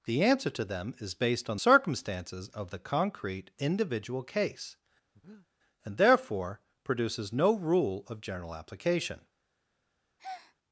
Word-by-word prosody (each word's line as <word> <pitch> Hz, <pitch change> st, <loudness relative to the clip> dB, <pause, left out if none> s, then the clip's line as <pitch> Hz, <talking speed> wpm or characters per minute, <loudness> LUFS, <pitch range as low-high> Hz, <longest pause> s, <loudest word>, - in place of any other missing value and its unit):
The 120 Hz, +9 st, +1 dB
answer 265 Hz, +4 st, +4 dB
to 115 Hz, -, -4 dB
them 100 Hz, +5 st, -7 dB
is 100 Hz, -4 st, -7 dB
based 120 Hz, +3 st, -1 dB
on 105 Hz, -3 st, -3 dB
circumstances 105 Hz, -, +3 dB
of 105 Hz, -4 st, -10 dB
the 95 Hz, -, -9 dB
concrete 105 Hz, -, -3 dB
individual 130 Hz, -, -2 dB
case, 205 Hz, +10 st, -4 dB, 1.0 s
and 105 Hz, -2 st, -11 dB
therefore 105 Hz, -, +4 dB, 0.2 s
produces 115 Hz, -4 st, -3 dB
no 185 Hz, -, +4 dB
rule 165 Hz, -, 0 dB
of 115 Hz, -3 st, -11 dB
general 90 Hz, -6 st, -9 dB
application. 170 Hz, -, -3 dB
115 Hz, 120 wpm, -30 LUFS, -, 1.0 s, answer